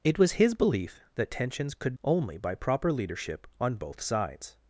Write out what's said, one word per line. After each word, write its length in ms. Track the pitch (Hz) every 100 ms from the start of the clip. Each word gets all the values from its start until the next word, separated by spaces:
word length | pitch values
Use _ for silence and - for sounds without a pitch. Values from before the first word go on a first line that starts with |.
It 140 | 156 156
was 160 | 180
his 220 | - 226
belief 440 | 233 214 107 87 - _
that 160 | - 110
tensions 460 | - 123 - 143
could 200 | - 131 127
only 340 | 135 175 110 80
by 180 | 90 95
proper 360 | - 131 170
leadership 540 | 135 95 87 - 76 - _
on 160 | 123 113
both 260 | 73 73
sides. 560 | - 110 87 67 - _